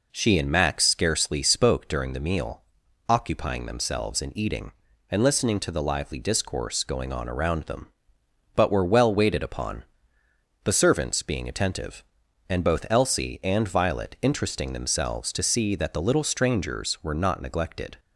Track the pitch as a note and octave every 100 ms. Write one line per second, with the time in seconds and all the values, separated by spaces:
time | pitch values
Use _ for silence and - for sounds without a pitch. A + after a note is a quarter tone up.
0 | _ - A#2+ F2+ C#2 E2 E2 - - -
1 | E2+ D#2+ - D2 C#2+ - A#2+ D2+ - D2
2 | C2 C2 D2+ F#2+ A2+ - _ _ _ _
3 | - A#2 - D#2 D2+ B1 A1+ A#1 - B1
4 | G#1+ - C#2 - G#2+ A#1 G#1 _ _ _
5 | _ F#2+ C3 - B2 G#2 - D#2+ D2 C#2+
6 | C#2+ C2+ F#2+ A2+ - B1+ A1+ - - C2
7 | C2 B1+ A#1+ B1 E2 E2 - - - _
8 | _ _ _ _ _ - A2 G2 F2 A#2
9 | A#2 G2+ G#2+ E2+ - - A1+ G#1+ - _
10 | _ _ _ _ _ _ - - F3+ B2+
11 | B1 - - C2+ B1 - F#2+ - G1+ -
12 | _ _ _ _ _ F2+ E2+ D#2 - A2+
13 | C3 - B1+ - F#2 G2+ G#2+ F#2 F2+ B1+
14 | A1 - B2+ - G2+ - C2+ B1+ B1+ -
15 | C2 A#1 - - - - G#2 F2+ D#2 E2+
16 | F#2 D3 D3 - B2+ A#2 D2 A1 - -
17 | D#2+ D2+ F#2+ C#2+ C2+ E2 E2 - - -
18 | _